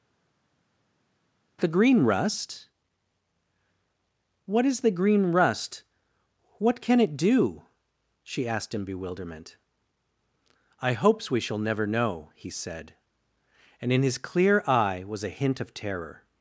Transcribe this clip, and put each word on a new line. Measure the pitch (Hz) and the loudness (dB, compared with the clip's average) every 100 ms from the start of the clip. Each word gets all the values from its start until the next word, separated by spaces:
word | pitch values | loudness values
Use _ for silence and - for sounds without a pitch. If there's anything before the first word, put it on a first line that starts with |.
| _ _ _ _ _ _ _ _ _ _ _ _ _ _ _ - | _ _ _ _ _ _ _ _ _ _ _ _ _ _ _ -4
"The | 175 | 0
Green | 165 240 247 | 4 6 6
Rust? | 120 98 185 - - - - _ _ _ _ _ _ _ _ _ _ _ _ _ _ _ _ _ - | 4 2 0 -4 -10 -16 -20 _ _ _ _ _ _ _ _ _ _ _ _ _ _ _ _ _ -2
What | 214 | 0
is | 262 254 | 0 2
the | 233 | 0
Green | 175 196 208 185 | 2 2 4 4
Rust | 170 156 107 - - _ _ _ _ _ _ _ _ | 4 4 2 -8 -14 _ _ _ _ _ _ _ _
what | 220 233 | -2 0
can | - 247 | 2 2
it | 202 139 | 2 2
do?" | 180 254 123 80 _ _ _ _ _ _ | 2 4 2 -2 _ _ _ _ _ _
she | - - 120 | -10 -6 -4
asked | 110 - | -4 -4
in | 110 | -6
bewilderment. | 98 92 92 90 87 80 80 _ _ _ _ _ _ _ _ _ _ _ _ _ | -6 -8 -8 -8 -10 -12 -18 _ _ _ _ _ _ _ _ _ _ _ _ _
"I | 127 | -4
hopes | 113 190 220 - | 2 2 2 0
we | 120 | -2
shall | - 107 | -2 -4
never | 107 107 104 | -2 -2 -2
know," | 113 117 85 78 | 0 -2 -4 -12
he | _ 92 | _ -14
said, | - - 82 78 _ _ _ _ _ _ _ _ _ | -12 -12 -12 -16 _ _ _ _ _ _ _ _ _
and | 123 | 0
in | 131 | 2
his | 135 123 | 2 -2
clear | - 175 190 202 - | -4 0 2 2 2
eye | 127 104 92 95 | 2 2 -2 -8
was | 107 | -8
a | 98 | -8
hint | - 135 127 | -4 -2 -2
of | - | -8
terror. | - 104 92 80 - _ _ | -8 -8 -6 -8 -16 _ _